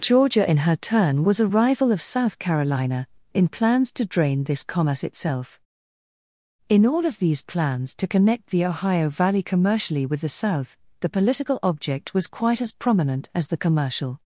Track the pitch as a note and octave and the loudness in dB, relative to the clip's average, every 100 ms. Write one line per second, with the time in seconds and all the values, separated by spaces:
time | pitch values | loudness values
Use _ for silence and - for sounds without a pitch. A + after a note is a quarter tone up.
0 | - B3 C4+ G#3+ F#3+ D3+ D#3+ D#3+ - A3+ | 4 4 4 2 2 2 2 0 0 2
1 | E3 C#3 E3+ G3+ G#3+ G#3 A#3+ C4+ C4 G3 | 2 2 2 2 2 2 2 2 0 0
2 | - B3+ A#3+ - F3+ D#3 C#3+ C3+ B2+ B2+ | -2 -2 -2 -2 -2 0 0 0 -2 -4
3 | C3 - _ - F3 - A3+ B3 C4 - | -6 -16 _ 0 0 0 0 2 0 -2
4 | G#3+ F3 D3 C#3 C#3 C#3+ - F3 D#3 C#3 | -2 0 0 0 -2 -4 -4 0 0 0
5 | - - D#3+ C3 B2+ - _ _ _ _ | -4 -4 -4 -4 -8 -16 _ _ _ _
6 | _ _ _ _ _ _ _ G#3 A3+ D#4+ | _ _ _ _ _ _ _ 4 4 2
7 | E4 A3 E3+ D3 - F3 D3 B2+ B2+ - | -2 0 -2 -2 -4 -4 -2 -2 -6 -6
8 | F#3 F#3+ G3+ A#3 _ F3+ F3+ D#3+ F#3+ F3+ | -2 2 2 2 _ -2 -2 -2 -2 0
9 | D#3 D3 F3+ G3 F3+ F#3 F#3+ G#3+ - D3 | 0 0 0 0 0 0 2 0 -2 -4
10 | C3+ D3 D#3 - G#3+ D#3+ C3 _ - _ | -2 -4 -4 -4 -2 -2 -6 _ -20 _
11 | F3 G3 G3 C4 C#4 C4 F#3 D#3 - C#3 | -4 0 0 0 -2 -2 -2 -2 -4 -6
12 | - F#3+ - - A#3 A#3+ A#3 - B3 G3+ | -2 -4 -4 -2 -2 0 -4 -2 0 2
13 | C#3+ C3 - F3 D3+ D#3+ E3+ D#3 C#3 - | 2 -2 -4 -6 -4 -2 0 2 0 -4
14 | C3 B2 _ | -6 -8 _